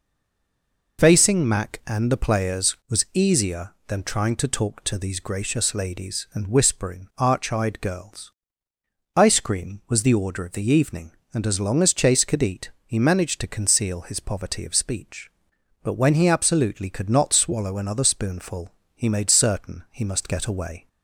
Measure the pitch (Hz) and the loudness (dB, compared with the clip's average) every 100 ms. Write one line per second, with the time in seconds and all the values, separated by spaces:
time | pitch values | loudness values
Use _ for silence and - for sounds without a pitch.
0 | _ _ _ _ _ _ _ _ _ - | _ _ _ _ _ _ _ _ _ 6
1 | 156 175 - 196 127 107 107 - - 107 | 8 8 6 4 2 0 -2 -10 -6 -2
2 | 120 131 - 104 92 92 92 - _ 117 | 0 0 2 0 0 0 -2 -4 _ -2
3 | - 185 196 165 98 85 90 _ - 98 | 0 0 2 2 0 -4 -10 _ -8 -6
4 | - 107 107 117 - - 104 - - 98 | -4 -2 0 0 -4 -2 -4 -4 -8 -6
5 | 95 95 - 95 101 117 - 104 92 92 | -6 -6 -6 -6 -4 -4 -2 -4 -6 -8
6 | 95 - - 107 95 127 - - 92 90 | -10 -10 -8 -8 0 2 2 -2 -10 -12
7 | 95 - 127 131 - 113 110 104 101 90 | -18 -2 0 0 -2 -4 -4 -4 -8 -8
8 | 95 - - _ _ _ _ _ _ _ | -14 -20 -20 _ _ _ _ _ _ _
9 | _ - 214 - - 95 87 101 _ 117 | _ 4 6 4 0 -6 -6 -14 _ 0
10 | 131 113 95 90 87 - 104 151 147 85 | 4 2 0 -6 -8 -4 2 2 2 -6
11 | 82 _ _ 113 107 95 101 135 180 - | -14 _ _ -2 -2 0 0 2 2 4
12 | 131 127 - 151 113 90 - _ _ 113 | 4 4 2 0 0 -2 -16 _ _ 2
13 | 131 185 165 - 113 - 101 - 101 87 | 2 2 0 -4 -6 -2 0 2 0 -6
14 | - 101 - 101 90 - 85 - - 117 | -8 -10 -6 -8 -6 -8 -4 -4 -2 -8
15 | - - - _ _ _ _ _ 110 101 | -8 -18 -18 _ _ _ _ _ -6 2
16 | 135 156 175 165 - 165 113 - 92 - | 4 4 4 2 2 2 0 -2 -8 -6
17 | 98 123 - - - 117 98 101 98 107 | 0 2 4 2 0 -2 -4 -4 -4 0
18 | 135 - 101 90 - 90 85 _ _ _ | 0 0 -6 -6 -10 -12 -12 _ _ _
19 | 117 104 104 - 120 98 - 85 - - | -2 0 2 2 2 0 -6 -16 -18 -6
20 | 104 92 - 90 - 92 82 82 _ _ | -4 -4 -4 -4 -4 -6 -8 -12 _ _